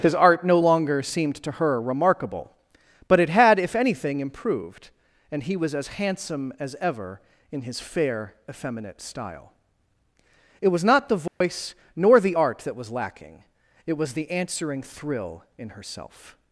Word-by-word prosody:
His 165 - +4
art 175 -1 +7
no 175 -1 +5
longer 165 -4 +3
seemed 145 +1 -2
to 150 - -8
her 145 -5 0
remarkable, 135 +10 -1 0.5
but 185 -1 +6
it 170 - +4
had, 215 +3 +7
if 180 +4 -3
anything, 180 - 0
improved, 140 0 -6 0.4
and 150 -1 -6
he 190 +3 -3
was 160 -3 -3
as 140 -1 -5
handsome 185 -9 -5
as 140 -1 -8
ever, 100 - -5 0.3
in 145 -2 -7
his 125 0 -8
fair, 115 - -4
effeminate 115 -8 -11
style. - - -12 1.1
It 195 - +4
was 175 -1 +1
not 265 +5 +5
the 225 - +2
voice 175 0 -4 0.2
nor 220 +9 +8
the 195 -4 -1
art 155 -9 +1
that - - -8
was 125 -3 -12
lacking. 125 0 -9 0.4
It 165 - -2
was 155 -5 -4
the 155 0 -6
answering 175 -6 -4
thrill 135 - -9
in 115 -3 -13
herself. 100 0 -15
155 Hz, 160 wpm, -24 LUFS, 135-180 Hz, 1.1 s, nor